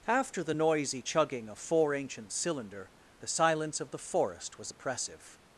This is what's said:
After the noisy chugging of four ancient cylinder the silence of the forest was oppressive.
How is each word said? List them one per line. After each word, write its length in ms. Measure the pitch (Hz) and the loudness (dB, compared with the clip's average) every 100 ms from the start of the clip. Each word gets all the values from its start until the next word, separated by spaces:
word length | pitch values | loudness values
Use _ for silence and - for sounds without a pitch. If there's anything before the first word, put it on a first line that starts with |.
| - | 2
After 360 | 247 262 - | 2 2 -4
the 120 | - | -2
noisy 500 | 151 160 156 135 131 | 4 4 4 0 -4
chugging 480 | - 160 143 127 110 | 0 2 2 0 -8
of 100 | 104 | -12
four 360 | - 165 151 | 0 4 4
ancient 360 | 139 135 - 104 | 2 -4 -10 -8
cylinder 600 | - 175 147 104 98 95 - - - | -4 -2 -4 -6 -12 -14 -20 -20 -14
the 60 | - | -6
silence 540 | - 165 156 156 - | 4 4 4 -2 -6
of 120 | 143 | -8
the 60 | 160 | -10
forest 600 | - 185 117 85 - - | -2 2 2 0 -12 -10
was 120 | - | -12
oppressive. 680 | - 135 123 - 80 - - - | -8 -6 -6 -8 -10 -18 -20 -20